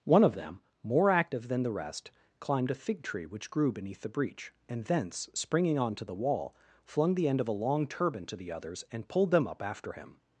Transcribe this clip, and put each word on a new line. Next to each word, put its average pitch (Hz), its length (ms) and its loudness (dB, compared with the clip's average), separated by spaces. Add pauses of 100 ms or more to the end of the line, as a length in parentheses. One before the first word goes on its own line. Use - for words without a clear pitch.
One 180 200 8
of 139 120 6
them, 82 260 -10 (200)
more 156 300 4
active 135 360 0
than 127 160 0
the 120 80 0
rest, 78 380 -8 (300)
climbed 131 320 0
a 131 40 0
fig 185 280 -6
tree 87 220 -6
which 98 260 -10
grew 151 200 2
beneath 98 300 -10
the 110 80 -6
breach, - 420 -6 (160)
and 117 180 -6
thence, 139 480 -2
springing 160 440 2
on 120 180 0
to 110 100 -8
the 92 100 -8
wall, 104 400 -2 (280)
flung 165 320 2
the 175 120 2
end 135 120 2
of 117 80 0
a 113 40 -2
long 135 360 0
turban 147 400 -4
to - 80 -8
the 90 160 -10
others, 82 400 -8
and 113 160 -8
pulled 185 240 2
them 160 160 6
up 80 140 -8
after 101 320 -6
him. - 280 -16 (180)